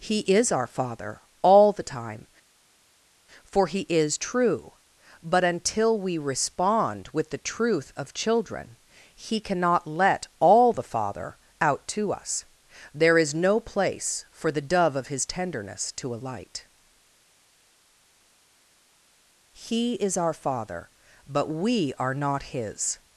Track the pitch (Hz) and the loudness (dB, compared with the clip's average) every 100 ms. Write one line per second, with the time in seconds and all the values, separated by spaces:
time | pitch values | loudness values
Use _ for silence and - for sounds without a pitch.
0 | - 214 - 190 247 156 120 - 127 117 | -2 -2 2 2 4 -2 -4 -4 -6 -6
1 | 104 110 _ _ 175 202 208 - - 127 | -10 -12 _ _ 8 8 8 4 -8 -10
2 | 117 110 - _ _ _ _ _ _ _ | -10 -12 -16 _ _ _ _ _ _ _
3 | _ _ _ - _ 202 180 196 - 165 | _ _ _ -20 _ 0 0 -2 0 0
4 | 151 - - 247 240 131 - _ _ _ | 0 -2 -4 0 0 0 -8 _ _ _
5 | - - 165 180 180 170 - 220 226 220 | -20 -18 0 2 2 0 -4 0 2 2
6 | 190 165 143 127 - - 180 220 143 101 | -2 -4 -4 -4 -4 0 0 2 0 -4
7 | 92 156 151 139 - - 233 180 - - | -6 -4 -4 -6 -10 -2 0 0 -4 -12
8 | 139 - 214 226 185 69 73 117 _ - | -10 -6 0 0 -2 -10 -12 -20 _ -20
9 | - - - 220 - 185 175 175 156 156 | -20 -20 -6 -6 -4 0 2 0 -2 2
10 | 190 147 - _ 165 220 247 165 - 113 | 2 2 -4 _ 6 8 6 2 -4 -4
11 | 101 98 135 - _ _ 160 131 - - | -2 -6 -12 -12 _ _ 0 0 -4 -4
12 | 208 127 - - - _ _ - - 147 | -4 -4 -6 -10 -10 _ _ -20 -18 2
13 | 165 165 151 160 185 220 - 208 185 - | 6 6 4 2 2 2 0 -2 -2 -2
14 | - - - - 165 151 139 180 165 135 | -6 -8 -12 -4 -2 -2 0 2 2 0
15 | 123 139 - 180 185 135 101 98 - - | -6 -6 -4 -4 -6 -6 -10 -10 -10 -8
16 | 135 113 131 113 - - - _ _ _ | -8 -8 -10 -12 -14 -18 -20 _ _ _
17 | _ _ _ _ _ _ _ _ _ _ | _ _ _ _ _ _ _ _ _ _
18 | _ _ _ _ _ _ _ _ _ _ | _ _ _ _ _ _ _ _ _ _
19 | _ _ _ _ _ - - 226 240 240 | _ _ _ _ _ -20 -6 -2 -2 -2
20 | 196 185 170 151 151 127 107 85 - _ | -2 0 -2 -2 -4 -4 -6 -12 -14 _
21 | _ - - 139 139 156 208 247 143 - | _ -20 -6 -4 -2 -2 -2 0 -2 -2
22 | 127 135 143 139 - 135 107 - - - | -4 -2 -2 -4 -6 -8 -8 -6 -8 -8
23 | _ | _